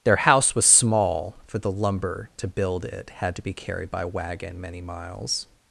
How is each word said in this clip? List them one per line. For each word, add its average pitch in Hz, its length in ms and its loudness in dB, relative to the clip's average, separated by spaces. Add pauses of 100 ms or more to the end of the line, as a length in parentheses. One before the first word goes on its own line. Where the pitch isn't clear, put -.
Their 104 120 6
house 135 400 4
was 117 100 2
small, 98 680 4 (100)
for - 140 -6
the 104 120 -2
lumber 98 680 -4
to - 100 -6
build 92 380 -2
it - 320 -10
had 90 180 -4
to - 80 -8
be 95 100 -6
carried 92 380 -8
by 90 140 -4
wagon 87 540 -8
many 90 220 -10
miles. 87 680 -8 (240)